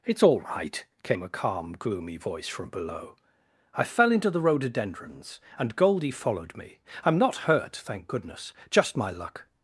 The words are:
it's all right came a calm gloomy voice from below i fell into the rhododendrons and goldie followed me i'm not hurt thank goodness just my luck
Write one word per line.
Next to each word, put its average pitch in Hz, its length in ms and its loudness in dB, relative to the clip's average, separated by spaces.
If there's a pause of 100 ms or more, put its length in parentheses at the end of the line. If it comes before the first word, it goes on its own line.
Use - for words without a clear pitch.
it's 226 200 4
all 147 180 8
right - 420 -8 (200)
came 98 180 0
a 90 80 -10
calm 87 440 -4
gloomy 85 440 -6
voice 82 300 -8
from - 220 -10
below 85 460 -8 (600)
i 131 80 2
fell 233 280 4
into 214 200 2
the 170 100 0
rhododendrons 123 960 -2 (180)
and 117 180 -4
goldie 180 340 4
followed 92 460 -4
me - 240 -16 (240)
i'm 165 140 4
not 240 180 2
hurt - 400 2
thank 98 320 -10
goodness - 460 -8 (160)
just - 260 2
my 101 140 -2
luck - 360 -12 (180)